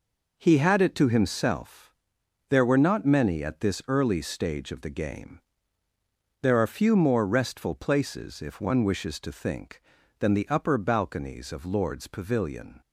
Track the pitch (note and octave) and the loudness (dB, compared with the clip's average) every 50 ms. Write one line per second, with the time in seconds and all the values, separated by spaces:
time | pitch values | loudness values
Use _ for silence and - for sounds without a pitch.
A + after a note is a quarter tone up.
0 | _ _ _ _ _ _ _ _ - F3+ D#3+ C3+ C#3+ F3+ G3 G3 F#3+ E3 - - | _ _ _ _ _ _ _ _ 4 4 6 6 6 2 4 4 2 0 2 2
1 | D#3 B2 A2+ A#2 G2 - - - - C3 F2 C2 A#1 - - - - _ _ _ | 2 4 4 4 2 2 0 -2 -2 -2 -2 -4 -8 -14 -20 -20 -20 _ _ _
2 | _ _ _ _ _ _ _ _ _ _ C#3+ C3+ B2+ A#2 C3 C3+ C#3+ F3 G#3 G#3+ | _ _ _ _ _ _ _ _ _ _ 2 2 4 4 4 4 4 4 2 0
3 | F#3 C#3 C#3+ C#3+ B2 G2 E2+ D#2 D2 D2+ D2+ _ - G#2 F#2 - - - C3 C#3 | 2 2 4 4 4 2 0 -2 -4 -6 -6 _ -2 -2 -2 -4 -6 -2 0 0
4 | C#3 A#2+ G2 E2 D2 - - - - E2+ D2+ C#2+ C#2 - E2+ - - D#2 C#2 - | 2 0 0 -2 -4 -8 -6 -4 -4 -4 -4 -6 -8 -10 -14 -10 -10 -10 -8 -6
5 | D#2 C#2+ A#1 A1 - - - - _ _ _ _ _ _ _ _ _ _ _ _ | -6 -6 -8 -12 -14 -18 -20 -20 _ _ _ _ _ _ _ _ _ _ _ _
6 | _ _ _ _ _ _ _ _ - C3 B2 A#2 A2+ G#2+ - - G#3 A3 A3+ G3 | _ _ _ _ _ _ _ _ 0 2 4 4 2 0 0 0 2 4 4 6
7 | D#3+ C#3+ B2 A#2 G#2+ F#2 G#2 C3 B2 - - - - F#2+ D#2+ - - - C#3+ C#3+ | 6 4 4 2 2 2 0 0 0 -2 -8 -6 -6 -6 -6 -4 -2 0 0 0
8 | C3 - - - - - - - - D2 - - G2+ F#2+ C3 B2+ A2 G2 F#2 - | 0 -4 -8 -12 -14 -14 -12 -12 -12 -12 -10 -6 -4 0 0 2 2 2 0 -2
9 | - - D2+ - - E2 - - - F#2+ D2 A1+ G1+ _ - _ _ _ _ _ | -4 -8 -8 -8 -10 -12 -12 -6 -6 -6 -6 -6 -10 _ -20 _ _ _ _ _
10 | _ _ _ _ A#2+ G#2 G2+ G2+ G2 - C#3+ D#3 _ F3 C#3+ A#2 F#2 A#2+ A#2 A2 | _ _ _ _ 0 2 2 2 0 -2 -4 -2 _ 0 -2 0 0 0 0 0
11 | G2 - - F2 C#2 C2+ B1+ A#1+ B1+ - - C#2 D2+ F2+ F#2+ G#2 F#2+ D2 C2 C2+ | -2 -4 -6 -8 -8 -8 -10 -12 -12 -12 -12 -10 -6 -4 -2 -2 -2 -2 -4 -8
12 | - - - - F2+ F#2 A#2+ A2+ F#2+ D2+ C2 A#1 G#1 G1+ B1 - _ _ | -12 -14 -12 -12 -6 -4 -2 -2 -2 -4 -6 -10 -14 -18 -20 -20 _ _